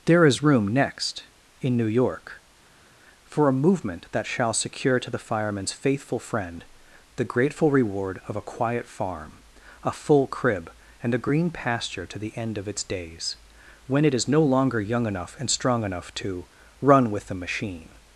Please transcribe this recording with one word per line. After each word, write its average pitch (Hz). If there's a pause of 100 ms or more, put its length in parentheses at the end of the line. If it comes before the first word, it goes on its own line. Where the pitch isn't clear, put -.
There 170
is 131
room 135
next, - (340)
in 123
New 117
York, 107 (800)
for 151
a 131
movement 151
that 110
shall 117
secure -
to -
the 120
fireman's 107
faithful 139
friend 87 (520)
the 131
grateful 143
reward 98
of 107
a 104
quiet 120
farm, 87 (440)
a 127
full 143
crib, 95 (300)
and 120
a 120
green 156
pasture 117
to 92
the 107
end 113
of 95
its 101
days, 85 (500)
when 143
it 147
is 117
no 151
longer 131
young 117
enough 92
and 123
strong 120
enough 92
to 92 (360)
"run 131
with 104
the 101
machine." 87 (200)